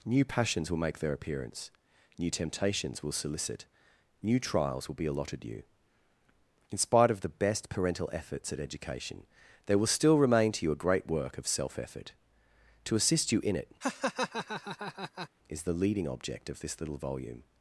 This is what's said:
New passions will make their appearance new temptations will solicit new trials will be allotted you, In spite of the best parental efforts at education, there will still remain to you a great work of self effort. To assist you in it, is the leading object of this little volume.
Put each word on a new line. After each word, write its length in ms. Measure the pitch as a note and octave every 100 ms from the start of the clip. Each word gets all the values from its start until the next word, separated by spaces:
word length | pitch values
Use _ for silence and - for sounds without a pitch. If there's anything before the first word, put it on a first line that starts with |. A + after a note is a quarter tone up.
New 220 | A2 C3
passions 460 | C3+ - A2+ F2+ D#2+
will 80 | E2
make 200 | D#2+ -
their 140 | D#2
appearance 560 | C#2 - C#2+ A#1+ - - _ _ _ _ -
new 140 | F2
temptations 720 | - D#2+ - G2+ G2 D2 -
will 80 | D2
solicit 560 | - D2 D#2 - - - _ _ _ _ _
new 160 | G2+ B2+
trials 480 | - F#2 C#2 C2 -
will 80 |
be 100 | C#2+
allotted 400 | D#2 C#2+ C#2 C2+
you, 180 | A1+ A1 - _ _ _ _ _ _ _ _ _ _
In 60 | G2+
spite 340 | - A#2 A#2
of 100 | G2+
the 140 | F2
best 340 | - G2+ G#2+ -
parental 400 | - F2+ E2 E2+
efforts 420 | E2 - C#2+ -
at 60 | C#2+
education, 680 | C#2 D2+ - B1 - G1+ - _ - -
there 120 | - G2+
will 100 | A2
still 300 | - D3+ D#3
remain 340 | C3+ A2+ A2
to 120 | G#2
you 60 | D#2+
a 120 | D2
great 240 | E2+ F#2 -
work 300 | D#2 C2 -
of 100 | -
self 300 | - C2+ -
effort. 360 | A#1+ - - - _ _ _ _ - _
To 100 | -
assist 360 | A2 - D#3+ -
you 80 | G#2+
in 140 | G#2
it, 160 | F2 - - C4+ - C4+ - B3 - - G#3 - - G3+ - F#3 - E3+ _ _
is 140 | D#2
the 120 | F2+
leading 340 | E2+ G2 G2+ D#2
object 420 | B1 - B1 -
of 100 | C#2
this 200 | D#2 -
little 180 | D#2+ C#2+
volume. 460 | C2+ C2+ A#1+ A#1+ - _